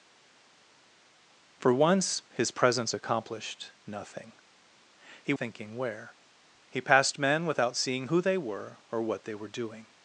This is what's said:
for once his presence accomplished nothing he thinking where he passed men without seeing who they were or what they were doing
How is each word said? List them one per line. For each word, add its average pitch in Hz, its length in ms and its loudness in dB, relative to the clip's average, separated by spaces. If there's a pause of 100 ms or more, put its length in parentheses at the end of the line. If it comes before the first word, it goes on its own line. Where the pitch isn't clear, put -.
(1600)
for 127 140 6
once 170 480 4 (100)
his - 200 -2
presence 120 420 2
accomplished - 800 -6 (120)
nothing - 460 -12 (960)
he 147 100 0
thinking 110 400 -10
where 117 400 -8 (520)
he 127 140 -6
passed 139 380 6
men 147 260 2
without 131 300 0
seeing 131 320 -4
who 165 160 2
they 190 160 0
were 113 420 -8 (100)
or 113 140 -2
what 104 220 -2
they 110 100 -8
were 104 140 -12
doing 110 400 -10 (160)